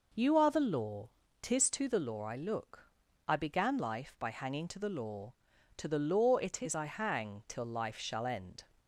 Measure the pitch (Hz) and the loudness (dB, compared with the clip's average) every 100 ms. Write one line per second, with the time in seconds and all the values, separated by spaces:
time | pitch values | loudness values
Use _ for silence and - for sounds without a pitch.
0 | _ - 254 311 302 311 269 143 107 104 | _ 0 4 6 6 6 2 2 0 -6
1 | 107 _ _ _ - 254 - - 277 220 | -10 _ _ _ 0 2 2 0 0 0
2 | 127 107 107 120 175 220 - - - _ | 0 -4 -4 -4 -2 -4 -4 -20 -20 _
3 | _ _ - 151 151 180 220 269 120 110 | _ _ 0 0 2 2 2 0 -2 -4
4 | 127 - 117 - 135 143 170 190 208 165 | -8 -6 -6 -4 -4 -4 -6 -6 -4 -4
5 | 110 104 107 - _ _ _ - 160 151 | -4 -6 -10 -16 _ _ _ -10 -2 0
6 | 147 196 240 254 190 - 208 165 147 - | 2 4 6 4 2 -6 -4 -4 -4 -4
7 | 214 139 107 101 - - 117 117 113 110 | -2 -2 -4 -10 -10 -6 -4 -2 -4 -6
8 | - 113 123 113 92 - - _ | -6 -2 -2 -4 -6 -16 -20 _